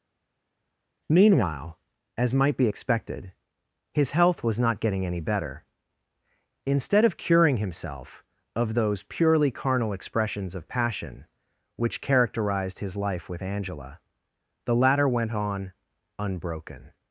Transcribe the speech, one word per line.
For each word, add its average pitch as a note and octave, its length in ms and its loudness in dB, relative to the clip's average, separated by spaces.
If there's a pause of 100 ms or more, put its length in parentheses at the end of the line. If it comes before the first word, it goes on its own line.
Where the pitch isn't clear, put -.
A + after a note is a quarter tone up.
(1080)
Meanwhile, G#2 680 4 (380)
as A#2+ 160 0
might C3+ 240 2
be B2+ 120 2
expected, F#2 680 -4 (600)
his D3 200 0
health F3 320 2
was A2 160 0
not A#2 200 0
getting G2 240 0
any F2 160 -2
better. D#2+ 440 -4 (1000)
Instead C#3+ 400 2
of A3 140 2
curing E3 400 4
himself E2 640 -6 (300)
of A2+ 200 0
those G#2+ 280 0
purely D#3+ 480 2
carnal B2 440 -2
expressions G2 600 -4
of E2+ 140 -8
passion E2+ 580 -4 (500)
which A#2 260 -2
characterized G#2 760 0
his F#2 160 -6
life G2+ 320 -4
with F2 140 -8
Angela, F#2 560 -6 (680)
the A#2+ 100 0
latter C3+ 320 2
went A#2 240 -2
on G2+ 400 -4 (480)
unbroken. E2 720 -6 (200)